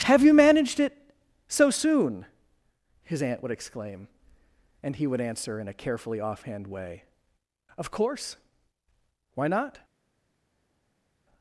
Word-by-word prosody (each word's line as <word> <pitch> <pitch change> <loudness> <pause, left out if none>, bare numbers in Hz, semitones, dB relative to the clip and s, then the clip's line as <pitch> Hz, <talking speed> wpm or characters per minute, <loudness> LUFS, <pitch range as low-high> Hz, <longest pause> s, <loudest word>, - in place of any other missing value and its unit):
"Have 275 +2 +6
you 305 +1 +9
managed 300 -1 +7
it 285 -1 0 0.5
so 290 -1 +4
soon?" 270 - 0 0.8
his 160 -4 -7
aunt 125 -3 -4
would 130 -2 -7
exclaim, 105 -3 -12 0.7
and 140 -2 -7
he 150 +1 -3
would 125 -2 -3
answer 115 -2 -6
in 105 -2 -11
a - - -11
carefully 115 +1 -7
offhand 105 -1 -9
way, 95 -3 -13 0.7
"Of - - -10
course. - - -4 1.0
Why - - -2
not?" - - -3
125 Hz, 120 wpm, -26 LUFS, -, 1.0 s, you